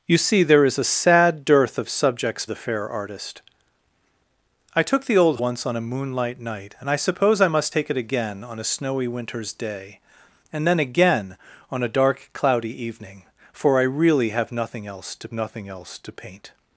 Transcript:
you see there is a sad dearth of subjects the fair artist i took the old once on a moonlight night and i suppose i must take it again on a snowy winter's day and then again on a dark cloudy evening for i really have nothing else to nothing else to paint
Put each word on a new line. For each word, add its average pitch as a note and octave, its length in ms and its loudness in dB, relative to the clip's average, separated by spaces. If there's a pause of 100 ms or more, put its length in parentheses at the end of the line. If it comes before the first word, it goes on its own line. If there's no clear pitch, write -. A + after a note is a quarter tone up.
you E3+ 100 4
see F#3+ 260 2
there D3 220 8
is C3 140 0
a C3 40 -2
sad E3+ 600 4
dearth C#3 320 4
of A#2 120 -6
subjects B2 580 -2
the A2 80 -6
fair A2 340 -4
artist G2+ 520 -10 (1300)
i - 80 4
took C4+ 240 0
the G#3+ 100 4
old D#3+ 220 4
once B2 300 -4
on A#2+ 80 -2
a A#2 160 -4
moonlight B2+ 480 -4
night G#2+ 400 -10
and - 100 -8
i D3 60 2
suppose F#3+ 460 0
i F#3 80 6
must D#3 240 0
take D3+ 180 -2
it C#3 80 -2
again A2+ 480 -4
on A2+ 160 -12
a G#2+ 100 -6
snowy C3+ 380 -4
winter's A#2+ 460 -8
day G2+ 460 -10 (520)
and D#3 160 -2
then F3 100 2
again B2+ 600 2 (320)
on B2+ 120 -4
a A#2+ 60 -2
dark C3+ 460 0
cloudy B2 500 0
evening G2+ 400 -12 (300)
for C#3 240 4
i B2+ 60 4
really C#3 440 2
have A2 240 -2
nothing A#2 340 -6
else G2 300 -12
to - 160 -14
nothing A2 360 -8
else F#2 320 -14
to - 120 -14
paint - 420 -18 (240)